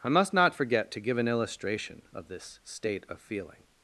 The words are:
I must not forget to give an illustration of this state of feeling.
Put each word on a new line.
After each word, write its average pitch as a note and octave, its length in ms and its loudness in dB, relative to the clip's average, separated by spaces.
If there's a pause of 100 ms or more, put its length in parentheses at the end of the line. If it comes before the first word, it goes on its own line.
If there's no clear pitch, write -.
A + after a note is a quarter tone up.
I B2 60 0
must F#3 240 4
not F3+ 220 6
forget A#2 400 0
to A2 100 -8
give A#2+ 160 0
an A#2 100 2
illustration G#2+ 760 -2 (100)
of F2+ 160 -12
this - 340 -14
state - 460 -6
of E2+ 120 -10
feeling. F#2+ 440 -8 (180)